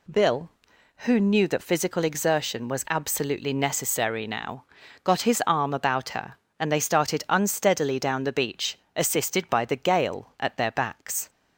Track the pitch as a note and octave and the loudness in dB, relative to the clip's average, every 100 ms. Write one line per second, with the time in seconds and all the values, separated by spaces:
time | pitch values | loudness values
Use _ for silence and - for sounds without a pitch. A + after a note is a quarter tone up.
0 | - E3 F#3+ B2 E3 _ _ _ _ _ | 0 2 2 2 -6 _ _ _ _ _
1 | - A#3+ G3+ G#3 F#3 - - F3 F3+ F3+ | 2 4 6 4 4 0 0 0 0 0
2 | D#3+ D#3 D#3+ D#3 - A#2 A#2+ C3 - D#3+ | -2 0 2 2 0 -6 -4 -6 -2 -4
3 | D3 - C#3+ C#3+ C#3+ C#3 C#3 C#3 C3 - | -2 -4 -2 -2 -2 0 0 -2 -4 0
4 | A2 A2+ G#2+ G#2+ - B2+ _ - - - | 0 -2 -6 -6 -8 -12 _ -20 -20 -6
5 | - F3+ A#3 A#3 - D#3+ C#3+ C#3 C#3 C3 | 0 2 2 2 2 2 0 0 0 0
6 | - - - - _ _ D#3+ D3+ - D#3+ | -4 -8 -10 -18 _ _ 0 0 2 2
7 | C#3+ D3+ - F3+ G3+ - G3+ F#3 C#3+ C3 | 2 -2 0 0 2 2 2 2 0 0
8 | C#3 C3 C3+ C#3 A#2+ - - - _ - | -2 -2 -2 -2 -2 -4 -8 -8 _ -4
9 | B2+ D#3+ - C3 - A#2+ A#2 C3+ - F3+ | 0 0 0 -4 0 0 0 -2 2 2
10 | A2+ F#2+ - - C3 - A2+ - A#2+ - | 2 -4 -12 -6 -6 -2 -2 0 -4 -6
11 | - - - _ _ | -8 -8 -8 _ _